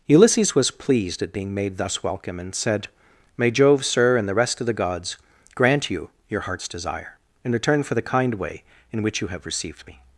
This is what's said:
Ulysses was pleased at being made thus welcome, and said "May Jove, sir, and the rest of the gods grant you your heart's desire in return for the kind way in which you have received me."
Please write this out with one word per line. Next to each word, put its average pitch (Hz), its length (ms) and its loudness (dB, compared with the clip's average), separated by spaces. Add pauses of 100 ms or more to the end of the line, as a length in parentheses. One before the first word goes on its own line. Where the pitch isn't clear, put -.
Ulysses 202 480 6
was 131 160 2
pleased 107 500 -2
at 92 120 -6
being 98 200 -6
made 98 240 -4
thus 95 260 -6
welcome, 90 360 -6
and 92 160 -10
said 104 320 -2 (500)
"May 120 140 2
Jove, 135 340 4
sir, 123 320 4
and 104 100 -2
the 98 60 -4
rest 117 260 0
of 120 80 -4
the 117 60 -2
gods 90 440 -4 (380)
grant 139 340 2
you 82 200 -6 (200)
your 104 120 -2
heart's - 260 -8
desire 82 500 -10 (260)
in 123 80 -2
return 143 320 2
for 139 120 -4
the 117 60 0
kind 127 340 -2
way 87 280 -8 (280)
in 110 120 -4
which 107 180 -2
you 104 60 -6
have 87 180 -10
received - 420 -10
me." - 140 -20 (160)